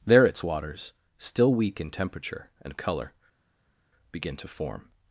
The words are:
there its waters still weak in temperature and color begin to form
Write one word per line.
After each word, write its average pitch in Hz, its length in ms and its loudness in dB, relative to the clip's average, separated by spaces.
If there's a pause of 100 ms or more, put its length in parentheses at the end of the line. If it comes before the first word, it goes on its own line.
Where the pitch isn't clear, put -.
there 120 220 8
its - 180 -2
waters 76 520 -8 (240)
still 127 360 2
weak 110 260 0
in 78 120 -8
temperature - 580 -8 (120)
and - 160 -14
color 80 340 -6 (1000)
begin 80 260 -8
to - 100 -14
form 57 440 -10 (180)